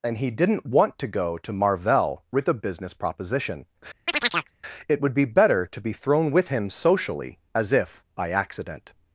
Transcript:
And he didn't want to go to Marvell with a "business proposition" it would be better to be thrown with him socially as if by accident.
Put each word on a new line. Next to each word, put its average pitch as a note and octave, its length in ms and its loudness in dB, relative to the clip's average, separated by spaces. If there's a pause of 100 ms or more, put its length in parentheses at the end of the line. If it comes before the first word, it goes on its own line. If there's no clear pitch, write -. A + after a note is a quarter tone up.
And A#2 140 -2
he B2 140 -2
didn't F3 340 0
want D#3+ 320 2
to B2+ 100 -6
go F2+ 300 -2
to A2+ 160 -8
Marvell G2 760 2
with C3 180 0
a D#3 60 2
"business F#2+ 360 -6
proposition" F2+ 760 -4 (1200)
it C#3+ 140 0
would C#3 100 0
be C#3 140 2
better A#2 400 4
to - 140 -12
be G#2+ 120 -6
thrown D3+ 380 0
with F3 180 2
him G#2+ 220 -2
socially D#2+ 720 0 (140)
as A2 200 0
if A2 320 0 (100)
by F2 160 -4
accident. F2+ 640 -4 (220)